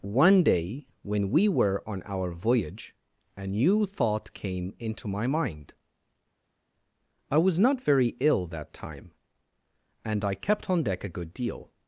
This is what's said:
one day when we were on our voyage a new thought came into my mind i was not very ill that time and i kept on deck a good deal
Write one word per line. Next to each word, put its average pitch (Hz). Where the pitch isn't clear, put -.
one 156
day 104
when 101
we 170
were 110
on 98
our 92
voyage 92
a 98
new 143
thought 110
came 92
into 110
my 104
mind 120
i 139
was 170
not 247
very 135
ill 120
that 80
time 80
and 104
i 98
kept -
on 175
deck 95
a 90
good 85
deal 85